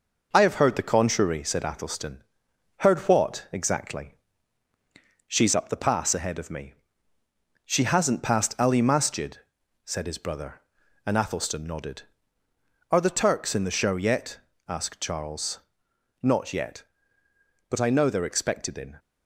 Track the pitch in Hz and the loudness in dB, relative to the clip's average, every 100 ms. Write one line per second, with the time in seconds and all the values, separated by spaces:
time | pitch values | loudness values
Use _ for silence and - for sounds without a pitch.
0 | _ _ _ 180 202 - 139 110 - 113 | _ _ _ 6 6 6 4 4 2 4
1 | 117 - 95 80 73 90 78 73 80 - | 4 4 2 2 -2 -4 -4 -6 -8 -8
2 | 76 67 _ _ _ _ _ _ 196 175 | -8 -12 _ _ _ _ _ _ 2 4
3 | - 175 80 - - 95 - 90 - 73 | 4 4 4 -4 -10 -6 -2 -2 -4 -12
4 | 71 _ _ _ _ _ _ _ _ _ | -12 _ _ _ _ _ _ _ _ _
5 | _ _ _ - 107 85 - 110 135 104 | _ _ _ 0 2 2 -2 -2 0 0
6 | - 90 90 82 80 80 69 _ _ _ | -2 -4 -4 -8 -10 -12 -12 _ _ _
7 | _ _ _ _ _ _ - - 120 175 | _ _ _ _ _ _ -4 0 2 2
8 | 151 117 - 113 - - 123 127 120 147 | 2 -2 2 0 0 0 2 4 2 2
9 | - - 73 - _ _ _ _ - - | 0 -4 -10 -12 _ _ _ _ -10 -6
10 | 87 80 87 73 71 - _ _ _ _ | -6 -8 -8 -8 -10 -14 _ _ _ _
11 | - 107 107 87 - 78 80 80 69 65 | -2 0 0 -4 -6 -8 -8 -8 -10 -12
12 | - _ _ _ _ _ _ _ _ 175 | -20 _ _ _ _ _ _ _ _ 2
13 | 180 - 214 139 - 107 95 - 104 92 | 2 2 2 2 -2 -2 -2 0 0 0
14 | 101 127 - - _ _ - 85 - - | 0 0 -4 -18 _ _ -10 -6 -6 -8
15 | - 82 76 76 - - _ _ _ _ | -6 -6 -6 -8 -8 -8 _ _ _ _
16 | _ _ 127 123 - 90 60 - _ _ | _ _ 0 0 0 -6 -8 -12 _ _
17 | _ _ _ _ _ _ _ 120 120 135 | _ _ _ _ _ _ _ -2 2 2
18 | 143 98 85 - - - - 71 69 76 | 2 0 -2 -2 -4 -4 -8 -10 -14 -18
19 | _ _ | _ _